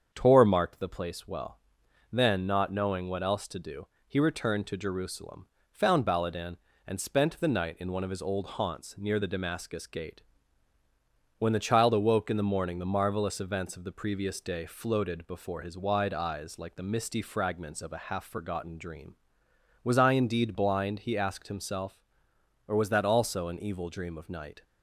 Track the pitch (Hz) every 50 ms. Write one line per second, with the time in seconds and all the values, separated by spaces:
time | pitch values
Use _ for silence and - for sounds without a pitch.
0 | _ _ _ - - 127 135 131 120 104 95 90 87 - - _ 95 90 - -
1 | 92 85 85 - - - 92 76 - - - _ _ _ _ _ _ _ _ _
2 | _ _ - 117 127 113 101 92 92 95 98 98 98 - 95 101 101 101 95 90
3 | 90 92 92 90 92 95 101 101 - - - 92 78 80 69 71 98 _ _ _
4 | _ _ - 139 151 160 151 - - 117 104 104 101 - 104 92 104 98 92 92
5 | 92 90 - - 85 - - - - _ _ _ _ _ _ - - 190 185 156
6 | 110 98 87 87 87 87 82 87 85 87 87 - _ _ _ _ _ - 98 98
7 | - - - 139 143 160 - - 175 160 120 92 85 82 82 - 90 92 92 92
8 | 95 92 95 90 73 92 98 101 95 - - - 110 90 78 - - - - 95
9 | 101 104 104 107 101 90 98 92 92 87 87 87 - - - 82 - - - 85
10 | 80 - - - _ _ _ _ _ _ _ _ _ _ _ _ _ _ _ _
11 | _ _ _ _ _ _ _ _ 110 110 110 104 - - 127 113 117 120 113 104
12 | 101 113 113 107 - - 110 104 101 101 98 95 92 90 87 87 90 92 98 98
13 | 98 101 101 107 104 95 - - 101 92 101 95 92 - - 92 87 92 - -
14 | - 107 101 95 98 95 92 - _ - 90 85 80 - - - - 117 110 107
15 | 101 90 87 82 85 - 90 - - - 87 80 82 87 82 92 92 101 101 101
16 | 101 101 90 78 85 85 78 73 76 - - - 85 85 _ - 92 98 107 113
17 | - - - 113 98 - - 107 95 90 87 87 85 73 85 - - 80 80 78
18 | - - 98 95 - - - - 82 87 85 82 - 85 82 80 82 87 80 71
19 | 65 - 92 _ _ _ _ _ _ _ _ _ _ _ _ _ _ 120 123 127
20 | 127 131 131 135 127 110 117 117 120 110 95 104 101 101 98 98 98 101 104 101
21 | - 120 113 101 101 98 - - - - 104 95 - - 101 95 95 95 - _
22 | _ _ _ _ _ _ _ _ _ _ _ _ _ - 107 107 110 92 113 104
23 | 101 101 110 120 113 - - 95 85 85 87 - 95 104 98 90 87 85 - 98
24 | 90 87 82 80 78 - 92 80 76 73 - - _ _ _ _